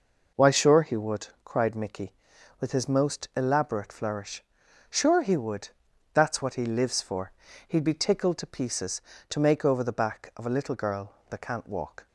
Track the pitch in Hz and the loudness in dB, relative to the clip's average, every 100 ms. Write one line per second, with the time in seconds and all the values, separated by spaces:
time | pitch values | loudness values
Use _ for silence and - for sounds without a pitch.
0 | _ _ _ - 139 135 147 156 156 113 | _ _ _ 4 6 6 6 6 4 -4
1 | 107 107 - _ - 131 113 110 107 - | -4 -6 -8 _ -6 0 0 -2 -8 -8
2 | 98 _ _ _ - _ 131 135 120 135 | -12 _ _ _ -20 _ -4 -2 0 0
3 | 143 - - - 131 143 147 107 101 - | 0 -4 -8 -4 0 0 0 -6 -8 -8
4 | 110 104 98 - _ _ _ _ _ - | -6 -6 -10 -16 _ _ _ _ _ 0
5 | 285 349 220 170 110 101 - _ _ _ | 2 2 2 0 0 -6 -8 _ _ _
6 | _ - 156 - 131 - 117 113 127 - | _ 2 2 0 -6 -4 -2 0 0 -2
7 | - 95 95 _ - - _ 165 151 151 | -4 -6 -6 _ -20 -20 _ 0 0 -2
8 | - 202 180 165 - - 123 - 92 - | 0 2 0 -2 -8 -6 -6 -4 -6 -8
9 | - - _ 151 147 151 143 127 120 110 | -12 -20 _ 2 4 4 2 2 0 0
10 | 110 - - - 117 127 - 123 107 98 | -2 -4 -18 -10 -4 -4 -2 -4 -2 -4
11 | 98 _ _ 107 - 117 - 98 76 - | -8 _ _ -12 -8 -8 -6 -8 -8 -12
12 | _ | _